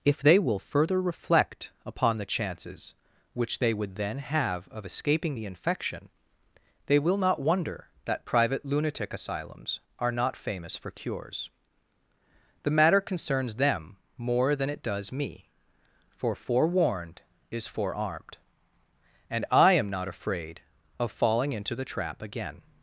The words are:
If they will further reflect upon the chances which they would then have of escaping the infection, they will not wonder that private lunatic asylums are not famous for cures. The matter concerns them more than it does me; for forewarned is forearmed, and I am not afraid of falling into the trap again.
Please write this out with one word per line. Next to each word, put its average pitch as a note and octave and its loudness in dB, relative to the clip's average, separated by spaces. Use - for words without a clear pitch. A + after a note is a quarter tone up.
If C#3+ 2
they D#3+ 8
will A#2+ 2
further E3+ 0
reflect - 0
upon A2+ 0
the G#2 -4
chances - -6
which - -2
they A#2 2
would G#2 -4
then G#2 -2
have B2+ -2
of G#2+ -10
escaping D3 0
the A2 -6
infection, G2+ -6
they C#3+ 6
will E3+ 2
not F#3 2
wonder C#3+ 0
that - -2
private A#2+ 2
lunatic C#3+ -2
asylums - -6
are A#2+ 0
not A#2+ -2
famous F2+ -6
for - -8
cures. - -8
The D3 0
matter D#3+ 6
concerns C3 -4
them G#2 -2
more B2 2
than C3+ -2
it C#3+ -8
does G2+ -2
me; C3+ -6
for A#2 0
forewarned B2 0
is A#2 -4
forearmed, G2 -4
and A#2 -2
I D#3+ 6
am A#2 2
not F#2 -4
afraid F2 -6
of B2 -2
falling A#2+ 2
into A2 -4
the B2+ -6
trap E2 -6
again. G2 -8